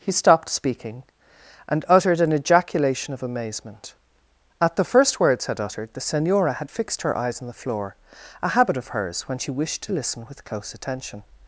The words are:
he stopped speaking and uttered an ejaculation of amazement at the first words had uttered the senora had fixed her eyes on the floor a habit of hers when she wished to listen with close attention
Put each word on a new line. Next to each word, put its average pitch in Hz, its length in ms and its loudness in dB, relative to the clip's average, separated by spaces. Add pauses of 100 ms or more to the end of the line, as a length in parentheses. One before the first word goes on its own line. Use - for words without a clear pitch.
he - 80 -2
stopped 165 380 6
speaking 123 540 -4 (640)
and 151 180 0
uttered 180 320 6
an 160 140 4
ejaculation 147 800 2
of 127 80 -8
amazement 117 720 -8 (640)
at 165 160 2
the 196 80 2
first - 360 4
words 143 260 4
had 110 160 -4
uttered 110 320 -6
the - 80 -10
senora 160 520 0
had 143 180 -8
fixed - 340 -6
her 156 140 0
eyes 120 240 -4
on 123 80 -10
the 120 40 -12
floor 104 440 -6 (440)
a 180 80 -2
habit 214 280 2
of 127 120 -8
hers 95 340 -4
when 127 160 -6
she - 120 -6
wished 139 320 -4
to 214 100 -6
listen 120 340 -4
with - 180 -16
close - 280 -8
attention 127 520 -10 (240)